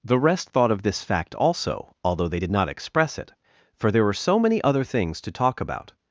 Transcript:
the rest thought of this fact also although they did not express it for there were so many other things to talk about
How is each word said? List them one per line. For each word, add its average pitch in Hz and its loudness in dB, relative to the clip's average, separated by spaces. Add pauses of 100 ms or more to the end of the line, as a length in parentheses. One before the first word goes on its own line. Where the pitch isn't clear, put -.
the 123 2
rest 160 2
thought 123 4
of 101 0
this 101 -2
fact 90 -2
also - -2
although 87 0
they 85 -2
did 87 -2
not 95 2
express - -2
it - -12 (420)
for 110 0
there 110 4
were 101 2
so 190 0
many 226 2
other 139 2
things 90 -2
to - -8
talk 127 -2
about 65 -8 (180)